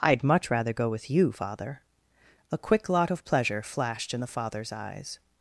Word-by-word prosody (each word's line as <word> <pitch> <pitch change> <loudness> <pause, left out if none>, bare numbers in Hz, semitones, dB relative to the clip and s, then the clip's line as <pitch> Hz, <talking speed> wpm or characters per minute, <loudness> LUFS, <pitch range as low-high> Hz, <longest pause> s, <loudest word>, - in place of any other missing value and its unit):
"I'd 125 - +5
much 155 +6 +4
rather 115 -1 +1
go 115 0 0
with 110 +4 -6
you, 180 +7 +5
father." - - -8 0.7
A - - -1
quick 220 -1 +2
lot 175 -1 +4
of 180 - -3
pleasure 105 -4 +2
flashed 115 +1 -3
in 120 - -3
the 125 - -4
father's 110 -2 -6
eyes. 110 0 -9
120 Hz, 190 wpm, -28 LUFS, 110-160 Hz, 0.7 s, I'd